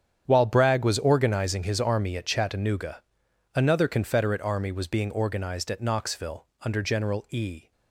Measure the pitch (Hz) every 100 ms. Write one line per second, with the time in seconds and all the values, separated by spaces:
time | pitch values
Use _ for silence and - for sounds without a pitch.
0 | _ _ - 127 117 127 131 131 120 101
1 | 139 143 123 101 95 95 90 101 117 113
2 | 95 90 - - 104 98 107 101 82 -
3 | _ _ _ _ _ 131 135 165 156 120
4 | 101 120 107 104 104 101 98 95 90 110
5 | 104 107 110 95 92 90 - 101 117 110
6 | - - 82 80 _ _ 113 107 98 110
7 | 104 101 - 120 104 82 _ _ _